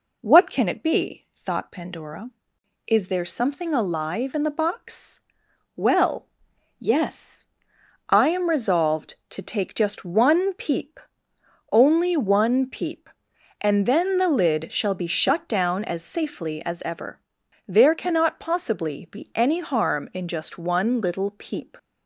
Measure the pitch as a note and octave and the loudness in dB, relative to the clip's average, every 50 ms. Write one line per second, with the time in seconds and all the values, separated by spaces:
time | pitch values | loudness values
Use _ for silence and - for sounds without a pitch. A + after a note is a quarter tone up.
0 | _ _ _ _ - G3+ B3+ F4 E4 - - - A3+ F3+ - - - D#4 D#4+ F#3+ | _ _ _ _ 2 6 6 6 6 6 -2 -2 -2 -2 -2 -4 -2 0 0 0
1 | D3 - - - _ _ _ _ _ - F3 F3+ - _ - F#3 E3+ F3+ E3+ E3 | -2 -4 -10 -18 _ _ _ _ _ -4 -4 -4 -6 _ -12 -12 -10 -10 -10 -10
2 | D#3 D3+ D3+ F3+ G#3+ B3+ _ _ _ _ _ _ _ _ _ _ _ - A3+ G#3+ | -12 -12 -12 -12 -12 -14 _ _ _ _ _ _ _ _ _ _ _ 2 2 2
3 | F3+ - F#3 F3+ F3 - - - B3 C#4 C#4 - F4 E4+ D#4 B3+ G#3 F3+ E3+ D#3+ | 2 0 -2 -2 0 -2 -2 0 -2 -2 -2 -4 -4 -2 0 0 0 0 -2 -2
4 | D#3 D#3 E3+ G#3+ B3+ C4+ C4 D4 D4 D4+ D4 - D#4 E4 G#4+ - _ - - - | -2 -4 -4 -4 -4 -4 -2 -2 -2 -2 -2 -2 -2 -2 -4 -6 _ -8 -6 -4
5 | - - - - _ _ _ _ _ _ _ _ _ _ _ - F3+ A3+ D#4+ F#4 | -4 -6 -6 -10 _ _ _ _ _ _ _ _ _ _ _ -2 0 2 2 2
6 | D4 - - - _ _ _ _ _ _ _ _ _ _ _ _ - G3+ B3 D#4 | 2 0 -2 -8 _ _ _ _ _ _ _ _ _ _ _ _ 0 0 2 2
7 | - - - - - - - - - _ _ _ _ _ _ _ _ _ _ _ | 0 0 0 0 0 0 -2 -4 -10 _ _ _ _ _ _ _ _ _ _ _
8 | _ - G3 G#3 B3 D#4 F4 F#4 F4+ E4+ E4 C4+ G#3+ G3+ F3+ E3+ D#3+ D#3 D#3 D#3 | _ 2 4 4 4 4 2 0 0 0 0 0 2 2 2 2 2 2 0 -2
9 | - - - _ _ _ - - F3 - - A3 F#3+ - - - - F#3+ - - | -6 -14 -20 _ _ _ -12 -8 -8 -4 -2 -2 -4 -4 0 -2 0 0 0 -4
10 | - F3+ E3+ G#3 A#3+ C#4 D#4+ F4 F#4 G4 F#4 - - - C#4 F3 - _ _ - | -4 -2 2 4 4 4 4 2 2 -2 -4 -4 -2 -2 -2 -2 -2 _ _ -20
11 | - _ _ _ _ _ _ _ _ _ _ _ _ _ - A3 C4 D4 D#4+ E4 | -20 _ _ _ _ _ _ _ _ _ _ _ _ _ 4 6 6 6 6 2
12 | F4 F4+ F4 D#4 A3 F#3 G3 G3+ G#3+ A#3+ B3 C4 C4 C4 - - F#3+ D3+ - _ | 2 0 0 0 2 2 2 2 2 2 2 0 0 -2 -4 -6 -6 -6 -6 _
13 | _ - _ _ _ _ _ _ _ _ _ _ - G#3 G3+ G3+ G3 A3 C4 D#4+ | _ -20 _ _ _ _ _ _ _ _ _ _ 0 2 2 2 2 2 2 2
14 | F4+ F#4+ F#4+ F4+ F#4 F4+ D4 A#3 F3+ E3 D#3 D#3 D#3 - - - - G#3 F#3+ F3 | 2 0 0 0 2 2 2 2 2 2 2 0 -4 -6 -6 -4 -2 -2 -2 -2
15 | F3+ E3+ - - - - D4+ - - _ A3+ F#3+ F3+ F3 F3+ G3 G#3+ - F3 E3 | -4 -2 0 0 2 2 2 0 -2 _ -2 0 0 0 -2 -4 -4 -4 -4 -2
16 | - - - F4 D#4 C#4+ - - E3+ D#3+ D#3 D3+ - E3+ F3 - - - E3+ - | -2 -2 0 -2 -2 -4 -6 -6 -6 -6 -6 -4 -6 -4 -4 -4 -4 -6 -6 -6
17 | - - - _ _ _ _ _ _ _ _ _ _ - E3+ G3+ B3 D4+ D#4+ D#4+ | -10 -12 -12 _ _ _ _ _ _ _ _ _ _ 0 4 6 6 6 4 0
18 | - F4+ E4 D#4+ E4 D#4+ - _ - A3 A3 F4+ - - F3 E3+ E3+ D#3 C#3+ C3 | -2 -2 0 2 0 0 -2 _ -4 -4 -2 -2 0 -2 -2 -2 -2 -6 -6 -8
19 | F3 _ - G3+ - _ _ - A#3 C4+ D#4+ F4 D#4 - C#4+ A3+ F3+ D#3+ D3+ D3 | -12 _ -12 -14 -14 _ _ 0 0 2 0 -2 -2 -2 -2 0 0 0 0 -2
20 | C#3+ - - F#3 F3+ E3+ F3 D#3 D#3 - - - E3 F3 F3 F3 G3 A#3 B3+ A#3+ | -4 -6 -6 -6 -6 -4 -6 -4 -6 -6 -8 -4 -2 0 0 2 2 2 0 0
21 | G3 F3 E3+ G3 G3 G3+ G3+ _ - - G#3+ F#3 - _ - - _ _ _ _ | 0 -2 -2 -2 -4 -6 _ _ -10 -8 -8 -8 -8 _ -20 -20 _ _ _ _
22 | _ | _